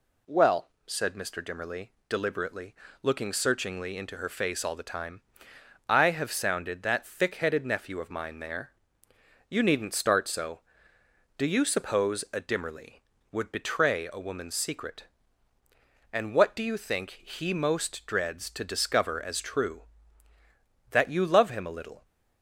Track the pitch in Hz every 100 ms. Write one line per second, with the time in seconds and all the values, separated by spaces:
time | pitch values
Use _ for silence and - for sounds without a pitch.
0 | _ _ - 156 147 85 - _ - -
1 | 98 95 90 - 90 82 82 87 104 _
2 | _ 104 101 92 90 95 92 _ - -
3 | 131 127 107 - 131 123 98 92 90 95
4 | 98 90 90 - 95 87 87 82 - 87
5 | 85 90 _ _ - - - - - 117
6 | 165 160 139 - 101 90 87 90 107 117
7 | - - 180 - 165 151 131 104 - 92
8 | 82 85 80 80 80 82 - _ _ _
9 | _ _ _ _ _ 220 220 139 104 -
10 | - 98 - - 80 85 _ _ - _
11 | _ _ _ - 143 208 285 - - 107
12 | 101 104 - 104 - 104 82 78 - -
13 | _ _ _ 107 107 104 - - 156 92
14 | 82 98 95 92 87 - - 147 78 -
15 | - _ _ _ _ _ _ _ _ _
16 | _ 113 110 127 208 - 226 220 - 95
17 | 92 - - - 170 180 98 95 - -
18 | - 101 85 85 - - 101 92 - 117
19 | 92 80 82 - - 143 101 82 - -
20 | - _ - _ _ _ _ _ _ 120
21 | 135 160 180 185 220 113 87 82 78 -
22 | _ _ _ _